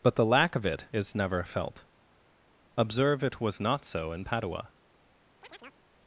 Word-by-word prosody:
But 125 Hz, 0 st, +5 dB
the 115 Hz, -, +5 dB
lack 160 Hz, +10 st, +6 dB
of 110 Hz, -, -1 dB
it -, -, -2 dB
is 105 Hz, -3 st, -1 dB
never 95 Hz, -4 st, 0 dB
felt. 85 Hz, -2 st, -6 dB, 0.9 s
Observe 130 Hz, +6 st, +3 dB
it 130 Hz, -3 st, -2 dB
was 110 Hz, -4 st, -2 dB
not 140 Hz, +7 st, +1 dB
so 80 Hz, 0 st, -4 dB
in 90 Hz, +3 st, -8 dB
Padua. 115 Hz, +3 st, -4 dB
115 Hz, 150 wpm, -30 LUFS, 95-130 Hz, 0.9 s, lack